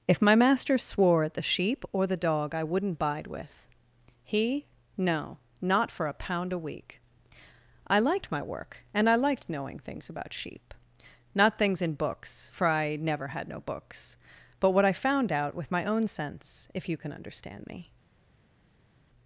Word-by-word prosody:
If 180 +3 +4
my 210 0 +9
master 260 +3 +6
swore 180 -8 +4
at 155 +1 -4
the - - -3
sheep 200 - +1
or 190 -1 +2
the 190 -1 -1
dog 160 -2 0
I 160 - -1
wouldn't 185 +1 -2
bide 150 -1 -2
with - - -13 0.6
he 235 - 0 0.3
no, 170 -5 -1 0.2
not 195 +5 +2
for 160 - -3
a 145 - -5
pound 180 +3 -4
a 180 - -3
week. 150 -5 -11 0.9
I 200 - +5
liked 320 - +1
my - - -2
work, - - -11
and 215 +2 +4
I 230 - +7
liked 270 -1 0
knowing 140 -4 -6
things - - -12
about - - -10
sheep. - - -9 0.6
Not 210 +2 +6
things 195 -4 +2
in 165 -3 -1
books, 150 +1 -5
for 175 - +2
I 155 -1 +1
never 150 -3 -2
had 140 - -7
no - - -9
books, - - -8 0.5
but 190 - +6
what 195 +1 +5
I 195 - +5
found 265 - +1
out 145 0 -1
with 170 -6 -9
my 175 -1 +1
own 220 +1 +1
sense, 150 -8 -6
if 185 - -7
you 165 - -1
can 150 -2 -9
understand - - -7
me. - - -14
180 Hz, 180 wpm, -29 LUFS, 155-210 Hz, 0.9 s, my